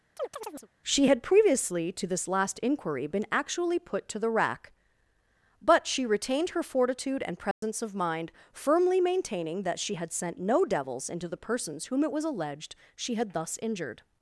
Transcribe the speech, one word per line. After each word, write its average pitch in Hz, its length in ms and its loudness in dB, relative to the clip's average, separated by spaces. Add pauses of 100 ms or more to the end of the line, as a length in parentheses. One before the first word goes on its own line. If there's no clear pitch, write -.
(880)
She - 200 4
had 262 160 6
previously 262 680 6
to - 140 -6
this 175 220 -2
last 190 300 0
inquiry, 160 480 -2
been 202 260 -2
actually 349 460 0
put - 300 -4
to 214 100 -8
the 226 100 0
rack; 175 420 0 (880)
but 311 280 4
she 262 180 -2
retained 262 460 0
her 330 120 -4
fortitude 262 640 0
and 175 140 -6
presence 220 420 -4
of 202 140 -6
mind, 165 360 -2 (220)
firmly 359 480 4
maintaining 202 600 0
that 175 160 -4
she - 160 -4
had 170 180 -8
sent - 260 -6
no 254 280 2
devils 135 420 -4
into 170 180 -6
the 165 120 -8
persons 165 480 -6
whom 269 180 2
it 294 80 -2
was 302 140 -2
alleged 156 500 -6 (220)
she - 180 -4
had 214 160 -2
thus 165 320 -4
injured. 175 400 -4 (180)